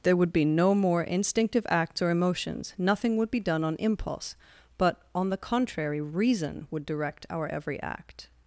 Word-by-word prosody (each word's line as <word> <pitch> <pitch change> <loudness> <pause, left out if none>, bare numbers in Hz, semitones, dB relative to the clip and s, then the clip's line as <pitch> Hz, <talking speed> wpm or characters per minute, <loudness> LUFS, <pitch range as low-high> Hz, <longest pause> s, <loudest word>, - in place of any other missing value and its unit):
There 180 +1 +6
would 180 -1 +3
be 160 -3 +4
no 170 +6 +5
more 180 -4 +3
instinctive 210 +6 +1
acts 165 +1 +1
or 175 - +3
emotions, 175 0 -1
nothing 210 +5 +2
would 225 0 +1
be 250 - 0
done 165 -6 0
on 160 0 -1
impulse; 215 +1 -3 0.4
but 180 -3 +3 0.2
on 185 +2 0
the 190 - -1
contrary 160 -12 -1
reason 155 - -1
would 155 -2 -6
direct 150 -1 -5
our 160 -2 -4
every 150 -2 -6
act. - - -10
175 Hz, 175 wpm, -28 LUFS, 160-200 Hz, 0.4 s, There